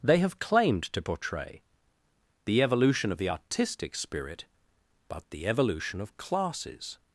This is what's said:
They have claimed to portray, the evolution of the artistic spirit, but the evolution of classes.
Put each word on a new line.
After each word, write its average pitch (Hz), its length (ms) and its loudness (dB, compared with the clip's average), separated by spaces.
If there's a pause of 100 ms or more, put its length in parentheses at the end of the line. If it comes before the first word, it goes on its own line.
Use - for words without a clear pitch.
They 147 140 6
have 180 220 0
claimed 180 440 2 (100)
to - 80 -4
portray, - 600 -6 (840)
the 113 160 4
evolution 127 500 4
of 85 80 -2
the 92 100 0
artistic - 720 -4
spirit, 73 500 -8 (640)
but - 220 -10
the 78 180 -6
evolution 104 540 0
of - 160 -12
classes. - 800 -6 (160)